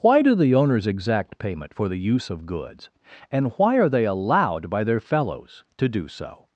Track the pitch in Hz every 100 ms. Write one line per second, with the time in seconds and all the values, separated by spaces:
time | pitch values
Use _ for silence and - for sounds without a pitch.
0 | 226 285 277 214 143 127 143 120 104 98
1 | 95 110 92 - 107 82 71 - 101 92
2 | 98 123 - 85 82 85 65 - - _
3 | _ - - 139 135 - 208 262 175 127
4 | 110 95 98 175 135 82 85 101 107 113
5 | - 156 120 64 - - _ - 131 110
6 | 76 - 67 - _